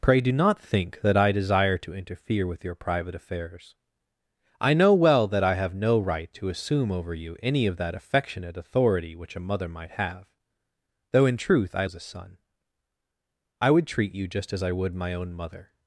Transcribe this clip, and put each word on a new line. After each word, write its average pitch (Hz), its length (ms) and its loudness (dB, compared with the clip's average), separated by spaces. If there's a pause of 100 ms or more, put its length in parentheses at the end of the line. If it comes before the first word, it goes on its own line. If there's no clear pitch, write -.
"Pray 131 180 4
do 127 120 2
not 180 280 2
think - 420 -2
that 101 140 4
I 101 160 6
desire 95 460 2
to - 160 -10
interfere 95 540 -4
with 87 160 -8
your 87 100 -8
private 87 400 -4
affairs. 87 640 -12 (840)
I 139 140 2
know 190 220 6
well 151 320 6
that 98 160 2
I 92 100 4
have 92 220 -2
no 110 240 2
right 82 340 -4
to 98 160 -6
assume 123 420 -2
over 85 220 -4
you 82 300 -10
any 127 240 0
of 87 100 -2
that 85 160 -4
affectionate 90 640 -4
authority 90 580 0
which 85 200 -14
a 90 100 -10
mother 95 240 -4
might 82 220 -14
have, 92 420 -8 (760)
though 135 160 6
in 123 100 0
truth 117 380 0
I 95 100 0
as 90 120 -6
a - 100 -16
son." 92 320 -16 (1200)
"I 135 120 4
would 160 160 4
treat 101 260 -2
you 95 140 -4
just 101 260 -6
as 95 80 -4
I 92 80 -2
would 92 240 -2
my 90 180 -4
own 90 220 -6
mother." 85 380 -12 (140)